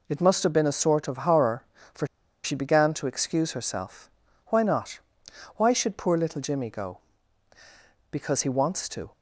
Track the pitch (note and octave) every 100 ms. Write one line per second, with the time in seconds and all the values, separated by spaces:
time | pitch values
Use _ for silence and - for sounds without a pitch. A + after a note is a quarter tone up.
0 | _ D3+ F3 F#3+ F3 D3+ D3+ - D#3+ D3+
1 | D3+ B2+ C#3 D#3+ B2 A#2 _ _ - -
2 | C#3+ _ _ _ - D3 C3+ D#3 D3+ D#3
3 | C3+ - - E3 D#3+ B2 - G2 F#2+ -
4 | - _ _ _ _ A3+ G#3+ C3+ - -
5 | _ _ - - - - A3 B3 A3+ -
6 | F#3+ E3 E3 D3+ C3+ C#3 A#2 G#2+ F#2+ F2
7 | _ _ _ _ _ _ - - _ _
8 | _ D3 - C3+ C#3 C3 C#3+ F#3 - -
9 | D#2+ _